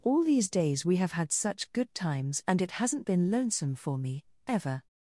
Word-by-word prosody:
All 280 +8 +4
these 270 - +4
days 155 -7 +1
we 180 +1 +3
have 185 -2 +1
had 165 -3 -3
such 205 -1 0
good 245 -1 -2
times, 145 -3 -2
and 185 0 +4
it 185 -1 -1
hasn't 250 - -1
been 180 -2 +2
lonesome 215 - 0
for 135 +1 -4
me, 130 +2 -5 0.2
ever. 140 - -2
180 Hz, 200 wpm, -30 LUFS, 145-225 Hz, 0.2 s, All